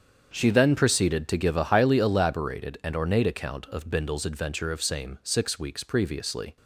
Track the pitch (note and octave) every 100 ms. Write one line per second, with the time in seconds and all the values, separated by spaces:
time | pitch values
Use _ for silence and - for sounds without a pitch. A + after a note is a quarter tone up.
0 | _ _ _ - A#2 G#2+ C#3 C#3+ B2+ -
1 | F#2 D#2+ D#2 F2 E2+ D#2 F2 G#2+ C3 C3+
2 | G#2+ G2 E2+ D#2 C#2+ - D2+ - E2 D#2+
3 | E2 G#2+ F2 - C#2 C#2+ - E2 E2 E2
4 | D2+ D2 E2 D2 D#2 D2 E2 D#2+ - D2+
5 | C2 C2+ - - - - C#2+ - - B2
6 | F2 C#2 - A1+ G#1+ -